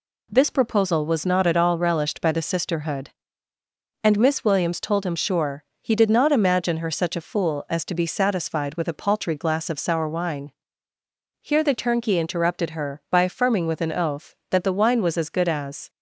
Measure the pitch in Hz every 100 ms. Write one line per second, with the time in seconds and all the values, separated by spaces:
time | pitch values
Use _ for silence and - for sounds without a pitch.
0 | _ _ _ 226 294 - 233 214 190 160
1 | 151 165 180 185 180 170 175 170 175 165
2 | 147 - 165 156 - 185 - 160 151 139
3 | 143 _ _ _ _ _ _ _ _ _
4 | 214 208 247 277 220 196 170 175 - 202
5 | 190 170 - 180 147 139 _ _ - 220
6 | 214 220 294 269 190 180 175 165 165 -
7 | 180 175 - 208 175 147 - 170 - 170
8 | 170 - 196 185 - 156 143 147 165 147
9 | - 208 - 151 165 160 - 147 - 165
10 | 156 160 175 143 143 _ _ _ _ _
11 | _ _ _ _ - 294 302 254 240 240
12 | 226 180 165 170 170 170 165 160 143 139
13 | _ 180 180 - 254 214 165 160 160 170
14 | 165 143 - _ _ 185 190 185 220 247
15 | 180 165 156 185 180 151 139 143 - _